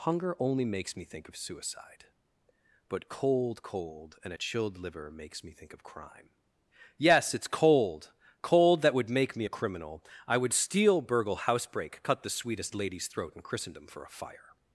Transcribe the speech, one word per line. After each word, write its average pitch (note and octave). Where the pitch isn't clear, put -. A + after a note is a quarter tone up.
Hunger E3+
only C3
makes G2
me F2
think D#2
of -
suicide -
but -
cold B2+
cold D#2+
and F#2
a E2+
chilled G#2+
liver D#2+
makes D#2
me E2+
think D#2+
of -
crime. -
Yes, D#3
it's -
cold! A#2
Cold F3
that C#3+
would A#2
make C3
me A2+
a G#2
criminal. E2
I A#2
would B2
steal G3+
burgle A2
housebreak A#2
cut -
the G#2
sweetest -
lady's F#2+
throat E2+
in E2
Christendom D#2
for D2
a -
fire! -